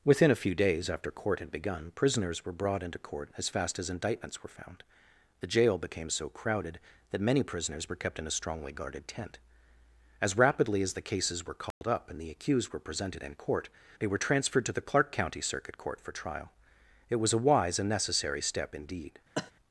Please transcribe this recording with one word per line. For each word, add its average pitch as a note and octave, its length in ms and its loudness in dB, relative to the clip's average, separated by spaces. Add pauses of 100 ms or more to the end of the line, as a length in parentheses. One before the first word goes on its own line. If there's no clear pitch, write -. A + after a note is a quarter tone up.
Within C#3+ 280 8
a A#2+ 40 8
few F#2+ 200 0
days F2 340 4
after D#2+ 220 -4
court - 280 -2
had F2 120 -10
begun, E2 420 -6
prisoners A#2 500 2
were F#2 100 -8
brought G2 280 0
into F2 160 -8
court D2 400 -10
as - 120 -4
fast F#2 280 -2
as F2+ 100 -4
indictments F2+ 540 -4
were - 80 -14
found. - 320 -18 (600)
The - 60 -6
jail A2+ 300 6
became E2 320 -8
so D2+ 200 -4
crowded F2+ 500 -4 (320)
that G2 100 -2
many B2 220 4
prisoners D#2+ 440 -4
were F2+ 80 -4
kept - 220 -4
in D#2+ 80 -8
a D#2 60 -6
strongly D#2 400 -6
guarded C#2 360 -10
tent. - 300 -12 (840)
As G2 180 2
rapidly A2+ 440 6
as F#2 120 0
the F2 100 -8
cases F2 420 -2
were - 80 -10
called - 340 -10
up A2+ 220 -2
and E2 100 -10
the D#2+ 120 -10
accused B2+ 420 0
were D2+ 60 -6
presented E2+ 420 -6
in C#2+ 140 -10
court, - 340 -2 (300)
they A2+ 80 0
were G2 100 2
transferred C#3 480 2
to - 60 -4
the - 100 -4
Clark - 300 4
County D2+ 300 -2
Circuit - 360 -6
Court - 240 -8
for - 100 -10
trial. D2 400 -8 (580)
It A#2+ 80 2
was A2 160 2
a A2+ 60 4
wise A#2 380 4
and G2+ 120 0
necessary E2+ 520 0
step - 320 -4
indeed. D2+ 460 -10 (520)